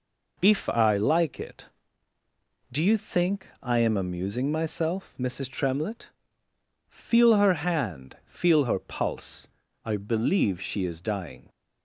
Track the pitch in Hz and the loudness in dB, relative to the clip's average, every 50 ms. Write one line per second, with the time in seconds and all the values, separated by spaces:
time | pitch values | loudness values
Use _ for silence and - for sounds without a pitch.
0 | _ _ _ _ _ _ _ _ - 208 214 - - - - 117 113 110 104 101 | _ _ _ _ _ _ _ _ 2 2 2 2 -2 -2 0 2 2 2 2 2
1 | 104 131 156 175 170 143 - - 78 - - - - - _ _ _ _ _ _ | 2 2 2 0 0 -2 -4 -10 -10 -10 -10 -20 -20 -20 _ _ _ _ _ _
2 | _ _ _ _ _ _ _ _ _ _ _ _ _ _ 120 143 165 196 226 214 | _ _ _ _ _ _ _ _ _ _ _ _ _ _ -4 0 2 2 2 0
3 | - - - 180 175 180 202 196 - - - _ - 127 120 120 117 113 110 101 | -2 -2 0 0 0 0 -2 -6 -8 -20 -20 _ -4 0 2 2 2 2 2 0
4 | 92 90 90 87 92 98 101 123 131 143 151 160 165 160 - - 165 160 180 196 | 0 -2 -2 -2 -2 -2 -2 -2 -2 -2 -2 -2 -2 -4 -2 -2 -2 -2 -2 -4
5 | - - _ - 127 127 - - 135 - - - 147 135 131 143 151 202 233 _ | -8 -12 _ -4 -4 -4 -2 -4 -6 -8 -4 -2 -2 0 0 0 -2 -4 -6 _
6 | - - _ _ _ _ _ _ _ _ _ _ _ _ _ _ _ _ _ - | -16 -20 _ _ _ _ _ _ _ _ _ _ _ _ _ _ _ _ _ -20
7 | - - - 233 240 233 214 202 202 202 180 147 151 180 170 156 123 98 80 67 | -2 2 4 6 6 6 6 6 4 4 2 2 0 -2 0 0 -2 -2 -4 -10
8 | 65 131 - - _ _ - - - 175 165 151 135 123 104 92 _ - - - | -14 -16 -18 -20 _ _ -10 -2 2 4 4 4 4 2 0 -2 _ -10 -4 -2
9 | 120 92 73 - - - - - - _ _ _ _ _ _ _ _ 113 107 101 | -2 -2 -2 -4 -8 -8 -8 -10 -12 _ _ _ _ _ _ _ _ -4 -4 -4
10 | 101 107 117 110 113 139 190 196 139 104 92 87 - - - 104 95 87 85 80 | -2 -2 -2 0 2 2 2 2 2 0 0 -2 -6 -6 -4 -2 -2 -2 -4 -4
11 | - 107 104 98 90 73 64 64 - - _ _ _ _ _ _ | -4 -4 -4 -4 -6 -10 -14 -16 -20 -20 _ _ _ _ _ _